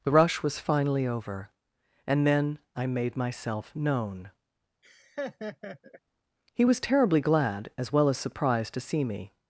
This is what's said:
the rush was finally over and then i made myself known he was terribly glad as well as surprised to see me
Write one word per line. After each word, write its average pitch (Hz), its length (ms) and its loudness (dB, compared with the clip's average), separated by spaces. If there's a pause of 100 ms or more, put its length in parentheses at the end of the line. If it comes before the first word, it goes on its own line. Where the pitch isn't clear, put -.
the 139 80 0
rush 156 340 4
was 147 180 -4
finally 143 460 0
over 104 420 -6 (580)
and 143 180 2
then 147 320 2 (180)
i 127 120 -4
made 123 280 -4
myself 120 600 -6
known 113 560 -4 (2250)
he 240 120 4
was 247 160 4
terribly 226 400 4
glad 127 580 0
as 127 140 -4
well 147 160 6
as 131 100 0
surprised 120 560 -2
to 127 60 -4
see 147 240 -2
me 101 260 -6 (200)